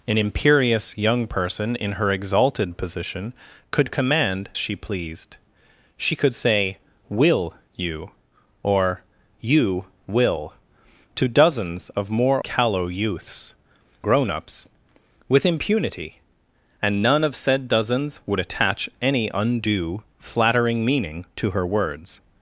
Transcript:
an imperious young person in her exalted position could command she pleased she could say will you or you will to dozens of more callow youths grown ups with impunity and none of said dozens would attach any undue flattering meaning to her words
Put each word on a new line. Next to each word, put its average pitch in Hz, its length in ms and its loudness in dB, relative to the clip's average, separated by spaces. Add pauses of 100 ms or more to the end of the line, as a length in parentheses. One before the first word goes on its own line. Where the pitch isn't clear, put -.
an 110 100 2
imperious 117 800 2
young 113 300 2
person 104 480 -2
in 101 180 -4
her 101 180 0
exalted 98 640 2
position 92 580 -6 (360)
could - 220 0
command 127 640 0
she - 200 -4
pleased 85 600 -8 (600)
she - 200 -2
could 131 180 2
say 101 440 2 (300)
will 107 460 2 (220)
you 82 340 -6 (540)
or 95 400 2 (340)
you 113 460 2 (240)
will 95 460 0 (600)
to 131 140 0
dozens 120 600 2
of 101 200 -4
more 127 300 2
callow 101 480 0
youths 92 680 -6 (460)
grown 117 280 2
ups - 380 -8 (600)
with 135 160 4
impunity 165 760 -2 (600)
and 104 200 0
none 143 220 4
of 147 120 -2
said 135 340 0
dozens 123 560 0
would 98 140 0
attach - 500 -2 (100)
any 123 320 0
undue 104 720 -2 (140)
flattering 117 680 0
meaning 113 400 -2 (120)
to 104 160 -2
her 90 140 0
words 82 540 -4 (220)